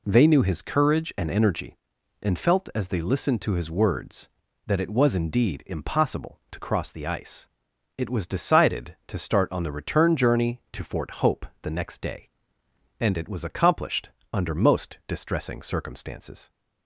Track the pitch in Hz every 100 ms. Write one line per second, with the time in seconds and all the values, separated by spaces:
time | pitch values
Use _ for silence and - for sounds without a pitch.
0 | 104 104 156 151 98 87 - 143 147 156
1 | 160 - 82 98 107 85 69 _ _ _
2 | _ _ 104 90 - 185 - 110 92 90
3 | 85 135 - 120 - 90 80 85 107 67
4 | - - - _ _ _ - 92 87 107
5 | 143 95 80 120 113 69 - 82 - 151
6 | 151 76 62 - _ - - 98 82 82
7 | 76 80 - - - _ _ _ _ -
8 | 127 120 90 92 - 156 147 67 62 -
9 | - 87 - 104 92 92 80 73 - 156
10 | 165 151 123 120 120 120 _ - - 85
11 | - - 120 - - _ 80 80 87 -
12 | 78 - _ _ _ _ _ _ _ _
13 | 113 85 82 92 82 - 175 170 - -
14 | - _ _ 104 85 78 127 110 - -
15 | - 82 - 80 - 58 - 85 - 64
16 | - - - - - _ _ _